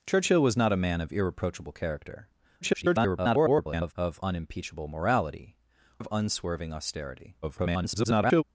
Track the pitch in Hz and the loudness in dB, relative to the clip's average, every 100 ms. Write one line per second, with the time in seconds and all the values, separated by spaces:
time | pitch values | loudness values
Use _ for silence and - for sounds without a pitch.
0 | - 190 - 180 135 113 113 95 90 85 | 2 0 4 6 6 4 2 4 2 0
1 | 82 101 92 - 90 - 73 - 85 76 | -2 -2 -2 -2 -4 -4 -14 -6 -6 -6
2 | - - - _ _ _ - - 175 175 | -10 -16 -18 _ _ _ -2 0 2 2
3 | - 90 92 117 156 147 76 82 85 - | 2 2 2 4 4 4 2 -2 -2 -2
4 | 87 - 95 87 80 - - 78 76 78 | -4 -2 -4 -4 -6 -10 -10 -10 -10 -4
5 | 92 123 78 69 - _ _ _ _ _ | 0 0 0 -8 -18 _ _ _ _ _
6 | - 107 104 - 90 82 82 78 - 80 | -4 -2 -2 -4 -4 -4 -6 -8 -8 -8
7 | 71 65 - - 78 - 90 87 90 98 | -10 -12 -18 -10 -10 -2 0 0 -2 -2
8 | 110 110 175 175 - | 0 2 4 2 2